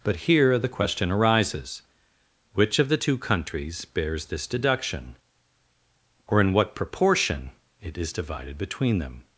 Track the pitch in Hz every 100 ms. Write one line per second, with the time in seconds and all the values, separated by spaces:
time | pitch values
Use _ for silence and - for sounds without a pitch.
0 | - 92 - 160 131 123 120 - 90 -
1 | 90 101 113 113 98 73 65 - _ _
2 | _ _ _ _ _ - 107 - 135 151
3 | - 131 - 98 78 76 73 85 - -
4 | 78 80 - 80 - 123 135 127 - 76
5 | 64 - _ _ _ _ _ _ _ _
6 | _ _ - 104 98 95 101 - 95 -
7 | 190 185 - 73 65 - _ _ 82 76
8 | 80 - 76 78 67 71 95 - 127 101
9 | 69 64 _